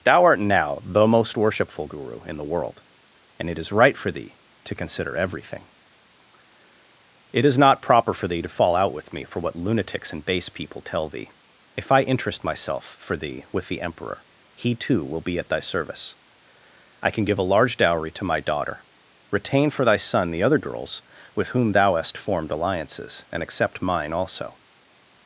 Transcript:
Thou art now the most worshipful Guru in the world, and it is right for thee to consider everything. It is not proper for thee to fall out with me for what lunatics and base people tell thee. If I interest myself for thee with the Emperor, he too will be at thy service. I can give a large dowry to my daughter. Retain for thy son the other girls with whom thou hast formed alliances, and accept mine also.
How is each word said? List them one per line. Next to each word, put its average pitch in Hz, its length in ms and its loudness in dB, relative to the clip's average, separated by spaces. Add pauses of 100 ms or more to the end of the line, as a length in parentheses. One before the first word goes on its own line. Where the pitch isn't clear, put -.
Thou 151 200 6
art 156 160 6
now 87 440 2
the 104 240 4
most 117 300 4
worshipful 101 500 0
Guru 65 380 -12
in 78 140 -10
the 73 80 -8
world, 73 380 -4 (540)
and 85 120 -6
it 82 100 -6
is 82 140 -8
right 117 240 6
for 95 160 -4
thee - 240 -12 (260)
to - 120 -8
consider 78 420 -4
everything. 82 480 -6 (1700)
It 120 120 2
is 131 140 4
not 139 240 6
proper 117 300 4
for 92 160 -4
thee 85 120 -2
to 85 80 -6
fall 90 280 2
out 95 160 2
with 76 200 -10
me 76 120 -10
for - 160 -8
what 82 160 -4
lunatics 95 560 -4
and 76 120 -10
base 92 240 -2
people - 320 -12
tell 80 280 -4
thee. 55 220 -12 (440)
If - 160 -6
I 135 120 6
interest - 420 -4
myself - 560 -6
for 90 160 -4
thee 71 340 -10
with 95 160 -4
the 82 140 -6
Emperor, 80 420 -10 (320)
he 123 180 -2
too 117 300 0
will 73 180 -6
be 87 160 -4
at 82 120 -6
thy 78 100 0
service. - 560 -6 (880)
I 92 80 2
can 107 140 -2
give 98 140 0
a 92 140 0
large 120 240 4
dowry 82 360 2
to - 120 -8
my 80 140 0
daughter. 71 460 -4 (460)
Retain 139 380 0
for 143 160 -2
thy 104 120 4
son 95 340 0
the 82 120 -2
other 135 160 4
girls 62 440 -8 (320)
with 101 140 -2
whom 117 240 0
thou 98 240 4
hast - 200 -2
formed 80 360 -4
alliances, 82 800 -4
and 90 100 -4
accept - 400 -2
mine 82 300 -2
also. - 460 -6 (680)